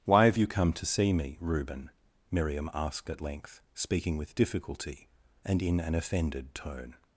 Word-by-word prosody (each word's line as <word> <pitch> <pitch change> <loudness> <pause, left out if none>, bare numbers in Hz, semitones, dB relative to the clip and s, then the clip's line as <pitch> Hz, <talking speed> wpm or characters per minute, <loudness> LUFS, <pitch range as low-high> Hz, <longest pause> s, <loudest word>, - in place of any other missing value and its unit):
"Why 100 +3 +9
have 115 0 +7
you 105 -1 +5
come 90 -6 +3
to 85 - -7
see 100 -2 +4
me, 75 -5 -1
Reuben?" 70 -5 -3 0.4
Miriam 80 -3 -1
asked 75 0 -4
at - - -6
length, 75 -1 -9
speaking 85 -3 -1
with 75 -1 -8
difficulty - - -2 0.4
and 95 -2 +2
in 85 -1 +2
an 80 -1 -2
offended 75 -6 -2
tone. 65 -4 -10
80 Hz, 165 wpm, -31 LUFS, 75-90 Hz, 0.4 s, Why